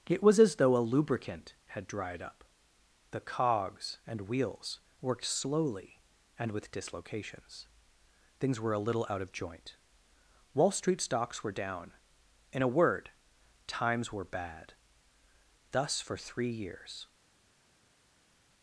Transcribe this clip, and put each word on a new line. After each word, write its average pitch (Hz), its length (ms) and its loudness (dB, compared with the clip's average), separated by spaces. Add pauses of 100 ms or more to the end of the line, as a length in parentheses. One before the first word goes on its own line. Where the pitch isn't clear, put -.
It 175 140 2
was 208 160 10
as 220 160 10
though 131 200 6
a 120 60 4
lubricant 117 720 0 (120)
had 98 200 -10
dried 90 340 -6
up. - 220 -14 (680)
The 117 100 -6
cogs 107 880 -2
and 113 140 -6
wheels 110 580 -4 (200)
worked 127 260 -4
slowly 135 760 -2 (380)
and 117 120 -4
with 104 200 -6
dislocations. - 960 -12 (720)
Things 131 200 0
were 110 140 0
a 104 60 2
little 113 300 0
out 98 120 -2
of 95 100 -8
joint. - 440 -10 (760)
Wall 165 180 6
Street 185 300 0
stocks - 420 -4
were 110 80 -4
down. 95 420 -6 (580)
In 131 120 0
a 131 60 4
word, 123 440 2 (560)
"times 117 420 -2
were 101 140 -6
bad." 85 480 -10 (1000)
Thus 135 280 -2
for - 160 -6
three 120 360 -4
years. - 560 -10 (1600)